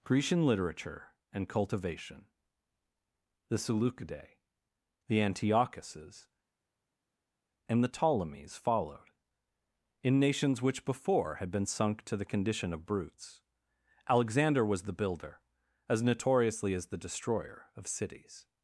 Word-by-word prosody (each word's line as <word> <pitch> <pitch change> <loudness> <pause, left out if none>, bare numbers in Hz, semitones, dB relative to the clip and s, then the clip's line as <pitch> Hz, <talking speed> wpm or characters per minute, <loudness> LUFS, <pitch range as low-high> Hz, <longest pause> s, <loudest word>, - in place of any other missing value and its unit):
Grecian 145 +5 +3
literature 95 - -1 0.2
and 100 -2 -5
cultivation, 100 -5 -4 1.2
the 115 - 0
Seleucidae, 120 +2 -3 0.7
the 110 - +3
Antiochuses, 105 +4 0 1.4
and 115 +1 +4
the 125 - +3
Ptolemies 90 - -1
followed, - - -2 0.9
in 130 +1 +5
nations 140 -2 +3
which 130 -1 0
before 135 +8 0
had 95 -3 -7
been 100 +1 -1
sunk 105 0 -1
to 110 - -3
the 100 - -5
condition 105 -3 -2
of 80 +1 -9
brutes. 100 -7 -6 0.7
Alexander 120 +3 +4
was 100 -2 -1
the 100 -3 -6
builder, 90 -6 -5 0.5
as 115 - +3
notoriously 120 -4 +3
as 90 -2 -4
the - - -8
destroyer, - - -5
of - - -15
cities." - - -7
110 Hz, 115 wpm, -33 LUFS, 100-125 Hz, 1.4 s, in